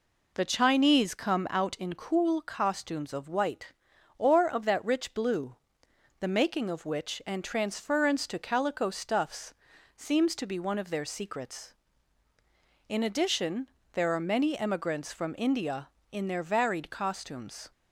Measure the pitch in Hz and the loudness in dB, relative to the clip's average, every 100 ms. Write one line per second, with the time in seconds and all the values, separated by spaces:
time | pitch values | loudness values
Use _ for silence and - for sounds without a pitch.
0 | _ _ _ - 180 - 254 269 285 294 | _ _ _ -4 -2 4 4 6 8 6
1 | 196 - - 185 185 190 196 - 185 175 | 4 -2 0 0 2 0 -2 -2 -6 -6
2 | - 330 339 320 - - 196 190 - 160 | 0 2 4 0 -4 0 0 0 -6 -6
3 | 147 139 143 185 190 - - _ _ _ | -4 -6 -2 0 0 -2 -14 _ _ _
4 | _ _ 247 330 349 247 214 196 202 254 | _ _ 4 6 4 0 2 0 2 -2
5 | - - 233 196 131 - _ _ _ _ | -2 -2 0 0 -2 -12 _ _ _ _
6 | _ _ 190 196 330 320 208 165 156 151 | _ _ -2 2 2 0 -4 -4 -4 -4
7 | - - - 190 180 226 208 - - 294 | -4 -10 -6 -6 -4 -2 -2 -4 -2 2
8 | 294 285 - 180 - 240 285 277 196 - | 4 2 -2 -6 -2 0 0 -2 -4 -4
9 | - 214 156 - - _ _ - _ _ | -2 0 0 -6 -16 _ _ -20 _ _
10 | - 302 330 - 208 185 185 202 180 160 | 0 4 4 0 -6 -4 -2 -2 -2 -4
11 | 147 - 196 143 123 - - _ _ _ | -4 -8 -8 -8 -10 -12 -16 _ _ _
12 | _ _ _ _ _ _ _ _ _ 220 | _ _ _ _ _ _ _ _ _ -2
13 | 226 208 370 - 165 202 262 _ _ - | 0 2 0 2 0 -2 -6 _ _ 0
14 | 170 165 170 226 294 302 214 185 170 151 | 2 2 2 2 2 0 -2 0 -2 -4
15 | 147 - 160 - 240 262 156 135 143 _ | -6 -6 -6 -2 0 0 0 -4 -8 _
16 | _ 208 190 180 165 214 247 175 151 - | _ -6 -2 -2 0 2 2 0 -6 -4
17 | 196 190 - 135 107 - - _ _ | -4 -4 -10 -10 -10 -14 -18 _ _